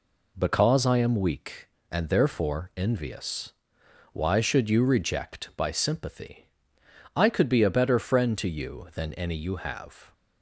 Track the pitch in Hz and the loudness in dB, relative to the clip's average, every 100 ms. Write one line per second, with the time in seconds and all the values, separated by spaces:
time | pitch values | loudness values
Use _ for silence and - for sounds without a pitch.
0 | _ _ _ 95 90 - 107 135 127 127 | _ _ _ -4 0 4 4 4 4 2
1 | 120 113 92 69 - - - _ _ 85 | 2 2 0 -2 -10 -18 -20 _ _ -6
2 | 80 92 143 - 78 73 87 - 101 107 | 0 2 2 0 -2 -2 -6 -6 -4 -2
3 | 71 - - - - _ _ _ _ _ | -6 -10 -10 -10 -12 _ _ _ _ _
4 | _ - 78 101 110 143 107 110 127 123 | _ -4 0 2 2 2 4 2 4 2
5 | 85 71 69 - - - 76 - - 156 | 0 -6 -8 -14 -16 -6 -4 -2 -4 -4
6 | 78 - - - _ _ _ _ _ - | -8 -12 -16 -16 _ _ _ _ _ -20
7 | - - 220 - 139 123 101 123 127 120 | -10 2 2 4 4 6 4 4 2 0
8 | - 127 123 110 92 76 65 62 - - | 2 2 2 -2 -4 -4 -8 -10 -12 -8
9 | 78 - 87 80 85 92 - 117 87 - | -8 -6 -6 -4 -4 -6 -6 -10 -14 -20
10 | - _ _ _ | -20 _ _ _